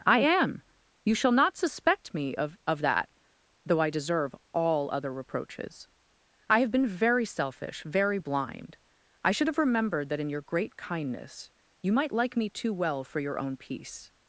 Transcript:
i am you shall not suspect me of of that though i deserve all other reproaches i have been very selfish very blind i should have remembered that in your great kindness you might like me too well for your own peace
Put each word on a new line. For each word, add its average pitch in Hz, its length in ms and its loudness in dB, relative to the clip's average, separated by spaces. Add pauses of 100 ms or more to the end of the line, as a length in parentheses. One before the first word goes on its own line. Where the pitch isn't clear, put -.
i 226 140 6
am 302 440 2 (420)
you 214 80 4
shall 240 200 4
not 285 220 4
suspect - 580 0
me 143 220 -2
of 151 300 -4
of 156 160 0
that 120 300 0 (520)
though 165 160 2
i 156 120 2
deserve 151 440 -2 (160)
all 165 380 0
other 135 240 -4
reproaches - 760 -8 (600)
i 220 120 6
have 240 100 0
been 254 160 2
very 226 380 2
selfish - 600 -6
very 196 320 0
blind 139 600 -4 (440)
i 190 100 4
should 294 160 2
have 311 100 0
remembered 226 500 0
that 147 120 -2
in 147 100 -2
your 147 120 -6
great - 360 -4
kindness 135 760 -8 (300)
you 190 100 2
might 277 200 2
like 240 220 0
me 220 140 0
too 220 240 -4
well 160 320 -2
for - 160 -4
your 143 180 -4
own 135 200 -4
peace - 520 -12 (180)